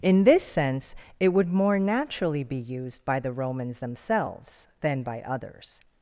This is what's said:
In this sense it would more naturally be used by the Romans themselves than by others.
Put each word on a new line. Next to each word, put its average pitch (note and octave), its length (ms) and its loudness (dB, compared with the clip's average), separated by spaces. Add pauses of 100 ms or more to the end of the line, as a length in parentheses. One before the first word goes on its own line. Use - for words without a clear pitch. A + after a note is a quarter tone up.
In F#3+ 220 6
this D#4 200 8
sense C3+ 520 -2 (240)
it F#3+ 100 4
would F3+ 240 2
more G3 260 2
naturally G3 680 0
be B2+ 120 -6
used B2+ 480 -8
by C3+ 160 0
the B2+ 120 -4
Romans B2+ 480 -6
themselves - 880 -4 (120)
than C#3 220 -2
by A#2+ 200 -8
others. - 580 -10 (220)